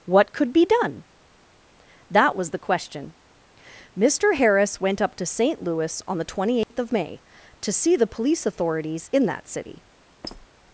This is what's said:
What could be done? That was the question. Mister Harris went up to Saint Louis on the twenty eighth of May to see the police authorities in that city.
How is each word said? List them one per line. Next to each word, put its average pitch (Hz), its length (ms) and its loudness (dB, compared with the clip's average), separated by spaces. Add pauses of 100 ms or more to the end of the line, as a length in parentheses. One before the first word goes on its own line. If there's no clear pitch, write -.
What 190 280 4
could 247 180 -2
be 330 160 6 (140)
done? 156 220 -4 (1040)
That 220 260 4
was 180 140 -4
the 190 100 -6
question. 160 540 -4 (840)
Mister 294 380 2
Harris 208 480 2
went 190 200 -2
up 196 140 -2
to 185 100 -6
Saint 240 380 -2
Louis 160 440 -4
on 185 100 -4
the 160 60 -4
twenty 196 280 -4
eighth 240 280 -2
of 240 120 -6
May 165 300 -4 (400)
to - 100 -4
see 339 240 2
the 233 120 2
police 269 400 -2
authorities 160 680 -4
in 262 140 4
that 139 200 -6
city. - 360 -12 (920)